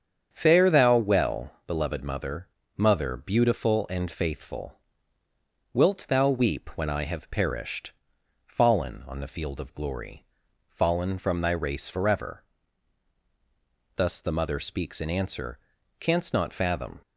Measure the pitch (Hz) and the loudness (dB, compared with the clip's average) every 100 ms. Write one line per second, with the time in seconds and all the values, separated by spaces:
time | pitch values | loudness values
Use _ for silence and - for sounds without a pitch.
0 | _ _ _ - 156 175 185 151 123 120 | _ _ _ 0 6 6 6 6 6 4
1 | 101 98 64 53 65 _ - 82 73 73 | 4 2 2 -2 -8 _ -6 -2 0 -2
2 | 69 69 69 78 - _ _ - 107 90 | -4 -6 -6 -8 -10 _ _ 0 2 2
3 | 69 64 - 107 120 117 113 110 - 92 | 0 -6 -2 2 2 2 0 0 0 -4
4 | 90 - 85 76 - 58 50 _ _ _ | -4 -2 -4 -4 -8 -10 -10 _ _ _
5 | _ _ _ _ _ _ _ 113 170 196 | _ _ _ _ _ _ _ 2 2 2
6 | - 131 139 127 120 71 - - 76 73 | -2 2 2 4 2 0 -8 -6 -2 -2
7 | 73 82 - - 87 60 - - - _ | -4 -6 -6 -2 0 -2 -6 -8 -8 _
8 | _ _ _ _ _ - 120 101 65 53 | _ _ _ _ _ 2 4 4 -2 -10
9 | 62 67 69 - 76 67 67 - 73 64 | -10 -8 -8 -6 -6 -6 -10 -6 -4 -4
10 | 52 50 _ _ _ _ _ - 85 87 | -10 -16 _ _ _ _ _ 0 0 2
11 | 92 95 98 87 85 85 76 71 - 92 | -2 -2 -2 0 0 0 -2 -2 -4 0
12 | 101 101 - - _ _ _ _ _ _ | 0 0 -4 -12 _ _ _ _ _ _
13 | _ _ _ _ _ _ _ _ _ - | _ _ _ _ _ _ _ _ _ -2
14 | 87 - - 80 78 73 - - 85 - | 0 0 -2 -2 -2 -2 -4 -4 -4 -4
15 | 78 90 92 - 62 57 _ _ _ _ | -2 -2 -2 -4 -8 -12 _ _ _ _
16 | - 170 - 104 85 - 90 82 58 - | -2 -2 0 -2 -2 -2 -2 -2 -6 -14
17 | _ | _